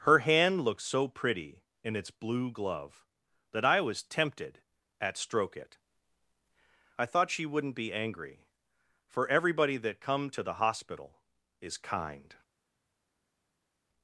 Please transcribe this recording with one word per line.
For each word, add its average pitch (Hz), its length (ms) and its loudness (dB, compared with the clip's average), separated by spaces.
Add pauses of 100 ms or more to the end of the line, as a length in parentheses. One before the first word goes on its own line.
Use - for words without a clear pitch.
Her 151 140 8
hand 165 420 4
looked 113 200 0
so 135 260 0
pretty 90 560 -4 (200)
in 110 120 -4
its 98 140 -6
blue 123 420 -4
glove, 90 540 -6 (460)
that 110 120 -2
I 160 180 6
was 117 200 -4
tempted 139 640 -4 (360)
at 95 160 -2
stroke 101 400 -2
it. - 220 -16 (1200)
I 120 80 0
thought 175 280 2
she 165 120 -4
wouldn't 143 300 -2
be 113 180 -4
angry, 98 540 -6 (600)
for 127 180 -2
everybody 151 520 2
that 110 200 -4
come 139 320 -2
to - 140 -6
the 90 100 -4
hospital 87 680 -4 (380)
is 87 160 -10
kind. 78 600 -8 (1700)